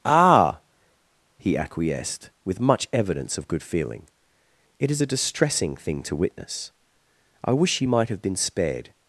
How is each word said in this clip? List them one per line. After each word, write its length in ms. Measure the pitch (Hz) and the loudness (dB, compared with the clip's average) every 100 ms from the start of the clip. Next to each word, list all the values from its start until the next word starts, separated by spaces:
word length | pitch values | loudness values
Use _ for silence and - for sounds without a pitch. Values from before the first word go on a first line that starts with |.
"Ah!" 580 | - 156 180 139 80 - _ _ _ _ _ _ _ _ | 4 6 8 8 6 0 _ _ _ _ _ _ _ _
he 180 | 98 | -2
acquiesced, 760 | 73 76 - 82 67 - - - _ | -2 -4 -4 -4 -4 -6 -10 -16 _
with 160 | 98 92 | -8 -2
much 280 | 127 127 - | 2 2 0
evidence 460 | 123 98 71 62 - | -2 -2 -4 -6 -8
of 100 | 73 | -4
good 140 | 80 | -6
feeling, 480 | - 87 64 55 - _ _ _ _ _ _ _ | -4 -4 -4 -10 -16 _ _ _ _ _ _ _
"it 100 | 143 | -4
is 140 | 147 | -2
a 60 | 139 | -2
distressing 680 | 139 - - 147 - 85 | -2 -4 0 0 0 -4
thing 300 | 67 - 71 | -4 -6 -6
to 120 | - 76 | -4 -2
witness. 540 | 92 - - - - _ _ _ _ _ _ _ | -2 -4 -12 -12 -14 _ _ _ _ _ _ _
I 100 | - | -2
wish 200 | 135 180 | 0 0
she 160 | - | 0
might 240 | 135 117 113 | 0 0 0
have 120 | 101 | -4
been 140 | 98 | -4
spared. 580 | 92 - - 82 64 - _ | -4 -4 -2 -2 -4 -10 _